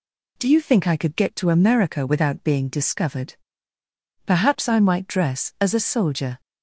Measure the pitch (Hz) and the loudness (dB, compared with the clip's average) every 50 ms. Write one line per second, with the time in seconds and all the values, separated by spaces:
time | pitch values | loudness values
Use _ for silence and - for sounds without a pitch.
0 | _ _ _ _ _ _ _ _ 240 254 294 320 - - 262 196 - 180 160 156 | _ _ _ _ _ _ _ _ 2 2 2 2 4 4 2 2 4 2 -2 0
1 | - 156 - - 202 - _ - - 170 165 170 185 220 247 247 196 151 - 147 | -2 -4 0 0 -2 -2 _ -2 0 2 4 4 4 4 4 2 0 0 -2 -6
2 | 135 127 147 143 156 143 143 - _ 156 147 139 135 131 - 147 139 - - - | -2 -2 0 0 0 -2 -2 -2 _ -2 0 0 -2 -4 -4 -4 -4 -4 -4 -4
3 | 180 139 - 131 131 - - _ _ _ _ _ _ _ _ _ _ _ _ _ | -4 -4 -4 -6 -10 -10 -12 _ _ _ _ _ _ _ _ _ _ _ _ _
4 | _ _ _ _ _ - 185 170 196 262 285 - - - 226 220 208 190 180 180 | _ _ _ _ _ -2 0 2 2 0 0 -2 -2 0 2 2 4 2 2 0
5 | 190 - - 185 175 135 127 - - - _ _ 202 185 220 226 - - - 247 | -4 -4 -2 -2 0 0 -2 -4 -8 -12 _ _ -2 0 0 -2 -4 -2 -2 -2
6 | 196 156 139 - 139 127 123 - _ _ _ _ | -2 -2 -2 -4 -6 -6 -8 -10 _ _ _ _